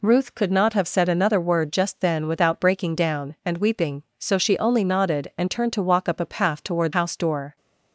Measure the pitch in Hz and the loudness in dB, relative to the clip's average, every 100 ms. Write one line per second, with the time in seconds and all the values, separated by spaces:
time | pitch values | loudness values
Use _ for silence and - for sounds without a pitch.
0 | 202 247 262 - 190 190 220 214 175 - | 4 2 2 -4 0 2 2 0 0 0
1 | 180 175 202 202 170 170 151 - 190 - | 2 2 2 2 2 0 0 -2 -2 0
2 | 175 160 156 160 165 165 180 190 170 160 | -2 0 -2 0 0 2 0 0 -2 0
3 | 165 151 143 - 180 170 208 226 156 143 | 0 0 -6 -8 -6 0 0 0 -2 -4
4 | _ _ - 190 - 196 220 240 190 185 | _ _ -2 -2 2 2 2 2 2 0
5 | 190 147 139 - 180 - 240 220 180 180 | 0 -2 -4 -6 -4 -2 -2 -2 0 0
6 | - 165 165 - 185 147 - 170 165 180 | 0 -4 -6 -2 -2 -2 -4 -2 0 0
7 | 170 - 170 147 143 _ _ _ _ | -4 -2 -2 -2 -6 _ _ _ _